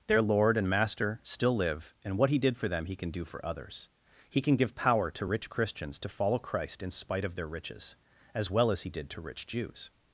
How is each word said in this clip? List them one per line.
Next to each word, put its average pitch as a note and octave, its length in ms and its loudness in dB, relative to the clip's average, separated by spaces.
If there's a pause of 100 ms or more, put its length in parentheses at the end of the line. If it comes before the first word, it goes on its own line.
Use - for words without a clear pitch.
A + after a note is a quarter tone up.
Their A2 140 6
Lord G#2+ 360 6
and G2 120 2
Master G#2+ 540 2
still B2 320 2
live, D#2+ 380 0 (100)
and G2 140 -4
what C3+ 120 4
He C#3+ 80 2
did B2+ 200 2
for A2+ 100 -2
them E2+ 180 -2
He F#2+ 100 -6
can F2 160 -4
do E2+ 140 -6
for - 200 -12
others. D2+ 440 -8 (400)
He C#3 120 0
can C#3+ 140 4
give A#2+ 200 2
power A2 360 4
to - 140 -4
rich G2 260 -2
Christians D#2+ 500 -4
to - 100 -6
follow G#2 280 0
Christ - 460 -4
in F2+ 80 -4
spite F#2+ 320 -2
of F#2 120 -4
their E2+ 120 -6
riches, - 480 -10 (380)
as G#2 160 -2
well A2+ 220 4
as F#2 100 0
He F#2 80 -6
did D#2 220 -8
to F2 100 -10
rich - 260 -10
Jews. - 420 -8 (240)